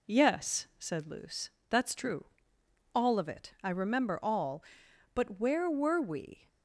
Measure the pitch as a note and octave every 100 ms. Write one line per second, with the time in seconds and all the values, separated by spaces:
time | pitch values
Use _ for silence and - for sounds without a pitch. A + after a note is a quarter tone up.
0 | - A3+ C#4+ - - - - _ - E3
1 | D#3 - - - - _ _ A#3 B3+ -
2 | B3+ D#3+ - _ _ _ _ _ _ B3
3 | B3 A3 D#3 - - - G3 F3+ F#3+ B3+
4 | A#3+ F3 G#3+ G#3+ C#3+ C#3+ - - - -
5 | _ - B3 F#3+ A#3+ D#4 F4+ C#4+ D4 F4
6 | A3 D3 - - _ _